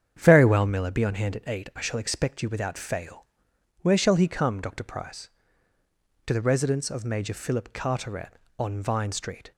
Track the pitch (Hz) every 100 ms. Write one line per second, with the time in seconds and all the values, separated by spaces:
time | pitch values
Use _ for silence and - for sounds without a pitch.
0 | _ - - 160 123 104 101 95 90 98
1 | 110 98 104 98 - 104 98 - - 117
2 | 107 - 139 - 110 110 98 87 - 92
3 | 85 - _ _ _ _ _ _ 170 190
4 | - 180 180 - 139 101 92 - 107 -
5 | 92 - - _ _ _ _ _ _ _
6 | _ _ - 113 117 131 139 139 - 131
7 | 117 107 101 107 - 127 - - 131 127
8 | - 98 - _ _ - 110 101 101 110
9 | 104 - - 90 -